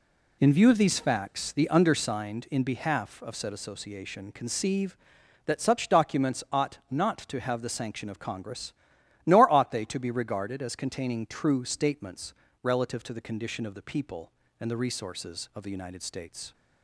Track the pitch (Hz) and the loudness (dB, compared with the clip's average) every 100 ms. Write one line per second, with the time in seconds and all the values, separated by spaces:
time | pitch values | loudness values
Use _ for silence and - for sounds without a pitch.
0 | _ _ _ _ 139 143 233 214 196 - | _ _ _ _ 6 10 8 8 4 2
1 | - 110 98 - - - - 165 175 143 | 0 -2 -4 -10 -6 -2 4 6 6 4
2 | - 107 104 110 - 139 131 120 160 139 | 0 -4 -4 -8 -4 -2 -2 -2 -2 -2
3 | 101 - - - 110 101 - 98 104 101 | -4 -12 -12 -8 -8 -8 -12 -12 -12 -12
4 | 95 104 101 - 120 - 196 196 190 - | -12 -12 -14 -10 -6 -2 0 0 -2 -8
5 | _ _ _ _ - 151 - 240 - 170 | _ _ _ _ -6 0 2 2 4 4
6 | 151 143 131 120 - 139 135 - _ 135 | 4 0 -2 -4 -2 -2 -2 -6 _ -2
7 | 208 170 - 131 101 120 117 - 113 - | -2 -4 -10 -8 -4 -4 -6 -6 -8 -8
8 | 107 98 - 95 101 123 - _ _ _ | -12 -8 -8 -8 -10 -12 -14 _ _ _
9 | _ _ - 190 247 143 123 117 110 135 | _ _ 6 8 10 8 4 -2 -4 -4
10 | 123 120 113 101 104 135 123 - 131 - | -2 -4 -2 -4 -4 -6 -8 -6 -6 -4
11 | 127 117 110 - 160 135 123 - 147 139 | -4 -4 -6 -2 2 2 0 -2 -2 -2
12 | 98 85 - _ _ _ 127 123 123 120 | -12 -12 -16 _ _ _ 0 0 0 -4
13 | - 113 - 113 113 - 113 98 - 156 | -8 -10 -6 -6 -6 -6 -8 -8 -6 -6
14 | 135 85 82 _ _ _ 113 117 123 - | -4 -10 -12 _ _ _ -6 -2 -4 -4
15 | 95 87 90 85 - - 101 95 90 90 | -8 -10 -12 -12 -12 -12 -8 -8 -10 -12
16 | - 95 85 - - _ _ _ | -12 -10 -12 -14 -16 _ _ _